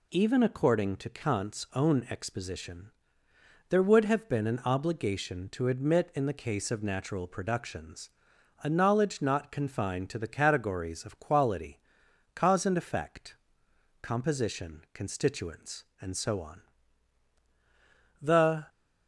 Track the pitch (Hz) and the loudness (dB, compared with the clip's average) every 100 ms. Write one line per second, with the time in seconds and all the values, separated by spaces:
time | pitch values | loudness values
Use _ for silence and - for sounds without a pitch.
0 | _ 170 214 254 220 - 143 110 98 95 | _ 2 4 4 2 4 4 4 2 -4
1 | 110 - 156 113 101 - - 131 156 135 | -8 -4 -2 0 -2 -8 -8 0 4 2
2 | - 107 - 107 92 87 - 87 104 _ | 0 -10 -8 -8 -8 -10 -10 -14 -18 _
3 | _ _ _ _ _ _ _ 180 190 220 | _ _ _ _ _ _ _ 2 6 6
4 | 214 220 - 117 107 123 123 131 160 165 | 6 0 2 0 0 0 0 0 0 -2
5 | 107 95 - 90 95 - 127 131 143 170 | -2 -2 -6 -10 -10 -2 -2 0 2 2
6 | 170 151 139 135 120 104 - 113 104 95 | 0 -4 -4 -4 -4 -4 -4 -4 -2 -4
7 | - 98 90 - 95 120 - 82 80 80 | -4 -8 -8 -8 -4 -4 -4 -14 -14 -18
8 | - _ _ _ _ _ 147 165 190 208 | -20 _ _ _ _ _ -2 2 4 4
9 | 202 - 139 139 - - 143 131 98 92 | 2 0 0 0 -2 -6 -4 -2 -2 -2
10 | 95 107 110 - 151 147 107 92 82 82 | -6 -6 -6 2 2 4 0 -4 -6 -8
11 | 104 - - 147 127 87 82 - _ _ | -14 -18 0 2 2 0 -8 -16 _ _
12 | _ _ _ - 175 190 196 175 - 95 | _ _ _ 0 2 4 2 0 0 -6
13 | 73 - - - _ _ _ _ _ _ | -6 -14 -20 -20 _ _ _ _ _ _
14 | - 117 139 139 107 - 85 80 _ - | -6 -4 -2 -2 -2 -4 -12 -14 _ -10
15 | 98 - 147 147 87 76 - - _ _ | -10 0 -2 0 -10 -10 -16 -16 _ _
16 | 98 90 - 101 78 87 _ _ _ _ | -10 -6 -4 -4 -6 -16 _ _ _ _
17 | _ _ _ _ _ _ _ _ _ _ | _ _ _ _ _ _ _ _ _ _
18 | _ _ 143 165 160 156 147 _ _ _ | _ _ 4 6 6 2 -8 _ _ _